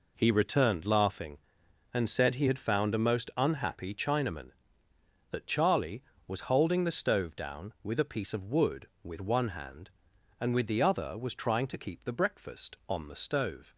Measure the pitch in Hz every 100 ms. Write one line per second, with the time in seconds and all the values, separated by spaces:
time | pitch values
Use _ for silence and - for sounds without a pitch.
0 | _ - 113 104 104 143 123 87 90 107
1 | 104 - 78 71 _ _ _ _ _ 120
2 | 117 - 127 123 139 127 - 101 107 110
3 | 113 120 - - 139 147 107 - 95 104
4 | - 147 131 78 64 _ _ _ _ _
5 | _ _ _ 82 - - 170 160 82 110
6 | _ _ - 95 - 131 160 180 175 -
7 | - 104 87 - 73 71 98 - 98 117
8 | - 113 98 107 95 147 117 71 - _
9 | 85 85 95 123 120 92 67 69 95 _
10 | _ _ _ _ 123 123 110 107 175 180
11 | 71 95 123 - 123 113 131 127 - 85
12 | - - 208 - - - - - - 90
13 | 73 73 - 143 113 67 -